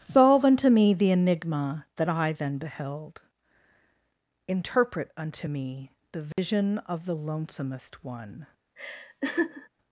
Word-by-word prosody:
Solve 270 +1 +7
unto 270 -1 +6
me 215 -4 +7
the 190 +1 +3
enigma 165 -5 0
that 160 +1 0
I 160 -2 0
then 145 -3 -5
beheld, 150 0 -10 1.3
interpret 190 +7 -1
unto 160 +1 -8
me 135 -2 -8 0.2
the 165 - -7
vision 200 +6 -1
of 175 0 -8
the 175 -2 -3
lonesomest 150 -4 -8
one! 125 +3 -13
160 Hz, 110 wpm, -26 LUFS, 145-185 Hz, 1.3 s, Solve